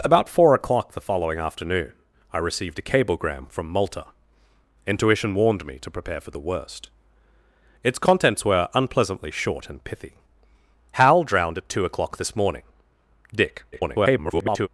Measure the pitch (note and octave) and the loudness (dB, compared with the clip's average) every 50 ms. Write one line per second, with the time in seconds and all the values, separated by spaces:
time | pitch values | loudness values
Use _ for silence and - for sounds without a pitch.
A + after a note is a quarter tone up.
0 | - C3+ D#3+ F3 - - - - E3+ D#3 C3 - - - B2+ A#2 - - - - | 4 4 2 2 2 0 4 6 6 6 6 4 2 0 -2 -2 -2 -4 -12 -12
1 | - - G2 F#2 E2+ D#2+ D#2+ E2 D#2+ D#2 - - E2 E2 F#2 F2+ D#2+ - - _ | -4 -2 -2 0 0 -2 -2 -2 -4 -6 -6 -6 -4 -2 -2 -2 -2 -4 -12 _
2 | _ _ _ _ _ _ - E2 E2 E2+ - - G2+ F2 - - - - - C3+ | _ _ _ _ _ _ -6 -4 -4 -2 -4 -4 -8 -8 -8 -10 -4 0 0 2
3 | B2+ G2+ F2 - - D#2+ C#2+ C2+ B1+ - - - E2 D#2+ F2 G2 G2+ F#2 - F2 | 2 2 -2 -2 -2 -6 -6 -6 -12 -10 -10 -8 -8 -4 -2 -2 -2 -2 -4 -12
4 | - - _ _ _ _ _ _ _ _ _ _ _ _ _ _ _ - G2+ - | -14 -14 _ _ _ _ _ _ _ _ _ _ _ _ _ _ _ -4 -2 0
5 | A2+ A2 G#2+ - - G#2+ F#2 G2 A2 A2+ G#2+ F2+ D2+ C#2+ C2+ C2+ - - - - | 2 2 2 2 0 -2 0 2 2 2 2 0 -6 -12 -14 -14 -16 -12 -12 -10
6 | - - E2+ D2 - - - C#2+ C#2+ E2+ F#2 D#2+ - - - - - _ _ _ | -8 -8 -10 -10 -10 -10 -14 -8 -6 -4 -4 -4 -6 -10 -18 -18 -20 _ _ _
7 | _ _ _ _ _ _ _ _ _ _ _ _ _ _ _ _ - C3 B2+ - | _ _ _ _ _ _ _ _ _ _ _ _ _ _ _ _ -2 -2 0 2
8 | - - F#3 F#3 - C3+ G#2 - - G#2 G2 F2+ F2 - - C3 C3 - - - | 4 4 4 6 4 2 2 2 2 4 4 4 2 2 0 0 0 2 0 0
9 | A2 F#2+ F#2+ - - D#2 - - - G#2+ E2 C#2 - - D2 C#2 _ - - - | 0 0 -2 -8 -10 -12 -10 -6 -4 -4 -4 -6 -8 -14 -16 -16 _ -14 -12 -12
10 | - C#2+ _ _ _ _ _ _ _ _ _ _ _ _ _ _ _ _ - - | -14 -20 _ _ _ _ _ _ _ _ _ _ _ _ _ _ _ _ 2 6
11 | B2+ C3+ D#3 F3+ D#3+ - G2+ F#2 E2+ E2 E2 - - _ - A2 F#2 E2+ - - | 6 8 8 6 4 2 0 0 0 0 -4 -8 -10 _ -2 -2 -2 -2 0 -2
12 | E2+ - - - F#2 - - G#2 G2+ F#2+ D2+ C2 _ _ _ _ _ _ _ _ | -4 -4 -4 -8 -8 -6 -2 0 0 0 0 -4 _ _ _ _ _ _ _ _
13 | _ _ _ _ _ _ - G#2 F#2+ - _ - - _ - - F2+ - - A2 | _ _ _ _ _ _ -2 -2 -2 -2 _ -20 -20 _ -10 -8 -8 -6 -2 0
14 | G2+ A2 C3+ A#2+ D2+ - - E2+ - A2 G#2 G#2 G#2+ F#2 | 2 2 2 0 -2 -4 -6 -4 -2 -2 -2 -2 -4 -4